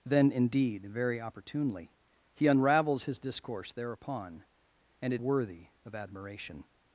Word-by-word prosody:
Then 140 +1 +6
indeed, 120 -5 +1
very 120 +1 -1
opportunely, 110 - -5 0.4
He 150 - +3
unravels 140 0 +5
His 140 -4 -5
discourse 130 -2 -7
thereupon, 120 - -8 0.5
and 125 0 -2
it 120 - -2
worthy 120 -9 -2 0.2
of 110 - -14
admiration. 100 0 -11
120 Hz, 120 wpm, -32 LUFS, 100-135 Hz, 0.5 s, Then